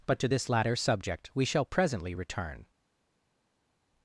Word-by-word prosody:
But 135 -3 +1
to 130 - +1
this 130 -1 0
latter 115 0 +3
subject 105 -4 -1
we 135 -1 +2
shall 140 +1 +2
presently 115 - 0
return. 85 -5 -7
115 Hz, 135 wpm, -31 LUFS, 95-135 Hz, -, latter